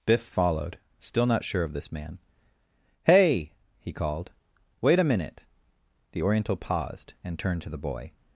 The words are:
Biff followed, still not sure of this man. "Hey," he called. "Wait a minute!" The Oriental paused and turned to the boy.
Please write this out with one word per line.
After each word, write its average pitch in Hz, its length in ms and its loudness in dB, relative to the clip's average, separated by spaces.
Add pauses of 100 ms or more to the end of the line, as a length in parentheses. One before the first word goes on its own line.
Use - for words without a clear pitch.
Biff 113 160 4
followed, 85 560 -2 (220)
still - 260 0
not 120 180 2
sure 90 200 -2
of 76 100 -4
this 73 180 -6
man. 78 280 -10 (840)
"Hey," 156 500 4 (260)
he - 140 -10
called. 78 380 -4 (500)
"Wait 160 180 4
a 180 40 2
minute!" 117 420 -2 (680)
The 85 100 -4
Oriental 104 340 0
paused - 580 -6 (100)
and 87 140 -6
turned 87 260 -2
to - 60 -10
the 73 80 -8
boy. 69 340 -6 (240)